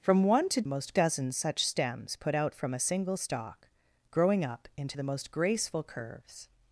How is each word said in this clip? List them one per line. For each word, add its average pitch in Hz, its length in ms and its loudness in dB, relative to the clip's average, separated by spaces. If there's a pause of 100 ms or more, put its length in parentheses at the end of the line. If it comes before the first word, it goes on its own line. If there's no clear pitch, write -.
From 190 220 6
one 254 260 4
to 254 180 0
most 139 280 -6
dozen 160 380 2
such - 340 -2
stems 120 520 -2
put 147 180 -2
out 151 180 0
from 127 220 -4
a 123 60 -6
single 190 360 0
stalk, 113 520 -8 (420)
growing 180 340 4
up 120 320 -6
into 139 220 -6
the 143 80 -4
most 139 280 -4
graceful 170 520 0
curves. - 640 -12 (240)